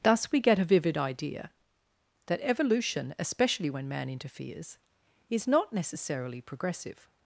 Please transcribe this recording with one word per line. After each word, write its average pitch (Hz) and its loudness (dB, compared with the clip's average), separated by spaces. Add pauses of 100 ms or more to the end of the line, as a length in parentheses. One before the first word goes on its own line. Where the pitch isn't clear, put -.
Thus 220 4
we 294 4
get 214 6
a 190 2
vivid 165 4
idea 135 -4 (720)
that 175 0
evolution, 233 0
especially - 0
when 135 -6
man 135 -4
interferes, 131 -10 (520)
is 226 0
not 302 2
necessarily 131 -4
progressive. - -8 (180)